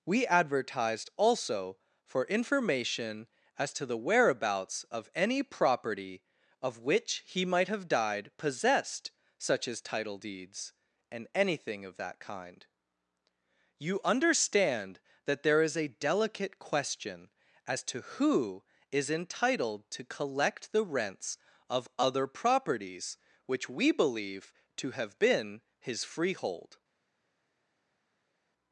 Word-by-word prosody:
We 225 +10 +3
advertised 135 -9 +2
also 180 - +2 0.3
for 130 -1 -1
information 130 - 0 0.3
as 140 0 -2
to 145 - -4
the 120 -3 -3
whereabouts 120 - +3
of 115 -2 -8
any 245 +11 +2
property 100 - 0 0.4
of 130 -3 -4
which 145 - +1
he 185 -1 -1
might 180 0 +3
have 200 -3 -4
died 105 -9 +1
possessed 145 -6 +1 0.3
such - - 0
as - - -5
title 105 -2 -4
deeds, 95 -1 -10 0.4
and 115 -1 -10
anything 155 - 0
of 95 -2 -15
that - - -8
kind. 90 -3 -13 1.1
You 185 +7 -2
understand 205 - +4 0.2
that 140 0 -1
there 150 0 +6
is 160 0 +2
a 150 -8 -2
delicate 200 +5 0
question - - -3 0.4
as - - -2
to - - -5
who 180 - +1 0.3
is 140 +1 +1
entitled 160 - 0
to 130 - -8
collect 145 - -2
the 215 +1 +3
rents 120 - -3 0.3
of 125 -1 -2
other 135 +1 +2
properties 115 - 0 0.3
which 130 0 -2
we 230 - +4
believe 100 - -1 0.2
to - - -5
have - - -6
been 105 +1 +3 0.2
his 120 -6 -3
freehold. 170 +1 -4
135 Hz, 115 wpm, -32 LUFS, -, 1.1 s, there